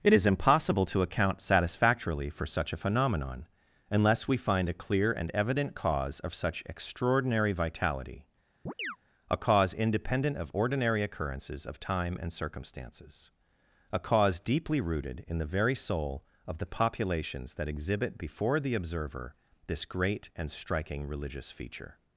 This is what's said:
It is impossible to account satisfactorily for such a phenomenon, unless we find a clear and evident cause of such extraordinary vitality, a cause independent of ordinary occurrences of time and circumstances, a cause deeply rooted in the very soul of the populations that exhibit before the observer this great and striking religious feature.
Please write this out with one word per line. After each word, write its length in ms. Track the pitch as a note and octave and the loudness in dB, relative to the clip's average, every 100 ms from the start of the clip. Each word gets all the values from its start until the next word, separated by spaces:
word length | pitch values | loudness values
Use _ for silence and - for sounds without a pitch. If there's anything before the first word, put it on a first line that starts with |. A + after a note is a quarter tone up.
It 100 | G#2+ | 8
is 120 | G#2+ | 8
impossible 600 | G2 F#2+ - D#3 - G2+ | 6 6 6 6 6 2
to 180 | F#2+ G2 | 2 2
account 380 | F2+ - G2 - | 2 2 2 0
satisfactorily 880 | - F#2+ E2+ - A#2 A#2+ - D2+ C#2+ | 4 4 4 4 4 4 -2 -2 -4
for 160 | - D2+ | -4 -4
such 260 | - E2 | -2 -2
a 40 | - | -2
phenomenon, 680 | G2 A2+ C3 E2+ C2+ B1+ D#2+ _ _ _ _ | 0 2 2 0 -2 -8 -12 _ _ _ _
unless 380 | G#2 G#2 A#2 - | 4 6 4 2
we 80 | C3 | 0
find 320 | - F#2+ F2 | 2 2 0
a 40 | |
clear 380 | F2 - G2 G#2+ | -4 0 2 2
and 180 | - E2+ | 0 -2
evident 420 | G2+ G#2 C3+ C#3+ | -2 0 0 -2
cause 460 | - F2 C#2+ C#2 - | -2 0 0 -2 -4
of 120 | F2 | -6
such 300 | - E2+ - - | -4 -4 -4 -12
extraordinary 840 | - - - B2 C3 B2+ A2+ G#2+ | -10 -10 -2 2 2 2 2 2
vitality, 760 | F2 E2 - E2+ C#2 B1 - - _ _ _ - - - - _ _ _ | 2 -2 -2 -2 -2 -8 -14 -18 _ _ _ -12 -10 -12 -12 _ _ _
a 80 | F#2 | -2
cause 380 | - G2+ F#2+ | 4 6 6
independent 640 | - A2 G#2+ - C3 C#3+ C#3 | 2 0 0 0 0 0 -2
of 120 | E2 | -4
ordinary 480 | F#2+ A#2+ C3+ A#2 A2 | -2 0 2 2 0
occurrences 640 | G#2 - D2 C2+ - D2 - | -2 -4 -6 -6 -8 -8 -8
of 140 | C#2 | -10
time 360 | - F#2+ F2 F2+ | -4 -2 -2 -4
and 140 | E2+ | -6
circumstances, 1000 | - D#2 - - - A#1+ - D2 - - _ _ _ _ _ _ | -6 -6 -6 -12 -12 -12 -14 -16 -16 -16 _ _ _ _ _ _
a 80 | F#2 | -4
cause 400 | - A2+ G2+ F2 | 2 4 6 4
deeply 400 | - D3 E3 D3+ | 0 0 2 0
rooted 420 | E2+ D#2 C2+ B1+ - | 0 -2 -2 -8 -4
in 80 | E2 | -4
the 160 | D2+ | 0
very 220 | F#2 A2+ | 2 2
soul 500 | C3+ - F2 D2 C2+ _ _ - | 0 -2 -2 -2 -6 _ _ -10
of 140 | D#2+ | -8
the 120 | - | -8
populations 840 | - A2+ - G2 E2 D2+ C#2 B1 - | 0 0 0 0 0 -2 -8 -10 -6
that 120 | D2+ | -4
exhibit 480 | D2 D#2+ G2+ A#2+ - | -4 -2 -2 -2 -4
before 420 | D2 - G#2+ D3+ | -12 -2 0 0
the 160 | C3+ | 0
observer 640 | A2+ E2 E2 D2+ C2+ B1 _ _ _ - | -4 -2 -4 -4 -6 -10 _ _ _ -6
this 180 | D#2+ | -6
great 460 | - F#2 F#2 G#2 - | -4 -2 0 -2 -8
and 160 | - D#2 | -8 -6
striking 560 | - - D#2+ D#2 C#2+ C#2+ | -6 -4 -4 -2 -6 -4
religious 460 | D2 C#2+ C#2 - | -6 -6 -8 -10
feature. 460 | - C2 - G1+ - _ | -10 -12 -10 -14 -18 _